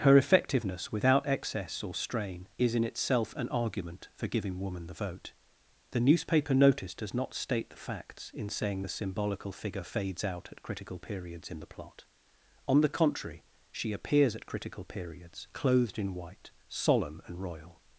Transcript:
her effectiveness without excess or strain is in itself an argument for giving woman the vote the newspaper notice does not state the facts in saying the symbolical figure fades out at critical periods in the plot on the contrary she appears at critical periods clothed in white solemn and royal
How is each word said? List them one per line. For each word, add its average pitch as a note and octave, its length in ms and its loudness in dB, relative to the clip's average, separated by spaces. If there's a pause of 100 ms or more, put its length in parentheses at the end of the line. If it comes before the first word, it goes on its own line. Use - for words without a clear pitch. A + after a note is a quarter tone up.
her C#3 160 10
effectiveness B2 720 4
without C3 360 2
excess C3+ 560 -4
or F#2 100 -6
strain F#2+ 540 -6 (100)
is A#2+ 160 2
in A#2 100 2
itself A#2 540 0
an B2+ 120 -4
argument G2 680 -4
for - 100 -4
giving F#2+ 340 -2
woman F2+ 280 -4
the F2 80 -10
vote F#2 380 -6 (580)
the B2 80 0
newspaper D3 560 4
notice C#3 400 6
does - 180 -6
not B2+ 220 -4
state - 340 -4
the - 60 -18
facts - 580 -10
in G#2 160 -6
saying G2+ 320 -2
the F#2+ 80 -4
symbolical G2 640 -2
figure F#2+ 320 -6
fades G2 400 -4
out F2+ 300 -4
at - 80 -18
critical F#2+ 380 -6
periods F2 500 -8
in E2 100 -6
the D#2+ 60 -10
plot - 400 -14 (600)
on C3+ 140 6
the D3+ 80 4
contrary C#3+ 560 0 (280)
she G#2+ 200 -4
appears C3 420 4
at - 120 -10
critical - 400 -6
periods E2+ 680 -10
clothed B2+ 460 2
in G2 160 -2
white F2+ 380 -10 (180)
solemn E2+ 560 2
and F2 160 -8
royal F2 400 -8 (160)